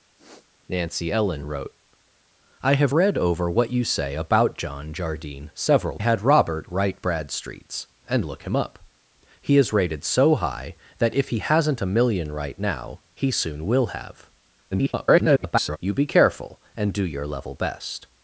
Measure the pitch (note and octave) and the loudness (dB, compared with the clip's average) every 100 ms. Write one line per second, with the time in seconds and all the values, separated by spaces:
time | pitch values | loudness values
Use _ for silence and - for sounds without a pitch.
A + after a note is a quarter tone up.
0 | _ _ - - _ _ - F2+ E2+ - | _ _ -20 -20 _ _ -6 -4 -4 -4
1 | E2 G#2+ G#2 D2+ D2 C#2+ - _ _ _ | -2 0 0 -2 -6 -8 -8 _ _ _
2 | _ _ _ _ _ _ C3 C#3 C#3 D3 | _ _ _ _ _ _ 0 2 4 4
3 | G3 C3+ F2+ E2+ F2 F2+ A#2+ B2 A#2 - | 2 2 0 2 0 0 0 0 -2 -2
4 | C#2+ C#2+ E2 A2 A#2+ - D2+ C#2+ D2+ D2+ | -2 -4 2 2 2 0 -8 -6 -8 -4
5 | E2 D#2 D#2 C#2 D2+ - - C#3 - C#2 | -4 -4 -8 -10 -12 -6 2 2 2 -2
6 | A2 A2 A2 D3 G2 D#2+ - F2+ G2 - | 0 2 4 4 4 -2 -4 0 0 0
7 | F#2 E2 D2+ - - G1+ - - - _ | -2 -2 -4 -8 -10 -14 -12 -12 -12 _
8 | - B2+ E2 C2+ - B2 - - - _ | -4 -2 -2 -6 -4 -2 -4 -10 -20 _
9 | _ _ _ _ - C#3+ B2 G#2+ F2 D#2 | _ _ _ _ 4 4 6 2 2 -2
10 | - - D3+ C3+ E2 A#1+ C#2 - - _ | -2 4 4 4 0 -4 -12 -14 -20 _
11 | A#2 C#3 - A2+ - D#3 D3+ C3 F#2+ G#2 | 0 0 0 -4 2 2 2 0 0 2
12 | B2 G2+ D2+ D2+ D2 - G2+ C#2 A1 - | 2 2 -2 -4 -6 -4 -4 -4 -8 -14
13 | _ - C#3 - E2 D2 E2+ B2+ A#2 - | _ -2 -2 0 -4 -4 0 0 0 -4
14 | A#1+ - - _ _ _ _ F#2+ C3+ - | -10 -18 -20 _ _ _ _ 0 0 0
15 | - D#3+ A#2 C#3+ - - - D2+ F#2+ G2+ | 4 4 6 2 2 -2 -2 -4 -2 0
16 | C#3+ F3+ C#3+ - - - _ - G#2 G2 | 2 4 4 2 -12 -14 _ -2 -2 0
17 | F#2 C#2+ D2 C#2 C#2 C#2 F#2 - - - | -2 -2 -4 -6 -8 -4 -4 -4 -12 -12
18 | - _ | -16 _